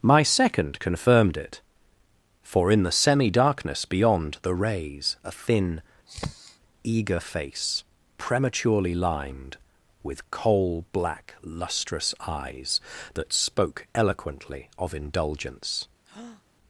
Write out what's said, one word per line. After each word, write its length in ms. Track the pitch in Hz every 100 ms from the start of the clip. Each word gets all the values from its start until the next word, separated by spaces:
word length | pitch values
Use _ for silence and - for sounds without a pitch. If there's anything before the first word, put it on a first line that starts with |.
My 200 | 110 151
second 560 | 147 - 254 - 76 -
confirmed 580 | - 87 - 120 101 76
it, 240 | - - _ _ _ _ _ _ _ _
for 300 | - 92 90
in 100 | 107
the 100 | 90
semi 380 | - - 143 117
darkness 560 | 104 135 139 82 71
beyond 520 | - 92 113 92 76 -
the 140 | -
rays 600 | 90 107 98 78 71 - -
a 80 | -
thin, 500 | - - 110 90 80 - _ _ - - - - _ _ _
eager 380 | - 113 101 85
face, 640 | - - 71 - - - - _ _ -
prematurely 760 | - 123 131 - 120 107 90
lined, 640 | 87 90 76 69 67 65 - _ _ _ _
with 300 | - 67 -
coal 520 | - 117 101 92 85 85
black, 440 | 98 87 76 - -
lustrous 680 | - 82 87 - - 80 - - -
eyes 540 | 76 69 65 65 - - - -
that 180 | - -
spoke 540 | - - - 85 - -
eloquently 760 | - 104 98 82 69 - 69 - -
of 140 | 87
indulgence. 920 | 78 73 85 76 76 - 64 - - - _ _ - 240 214 _ _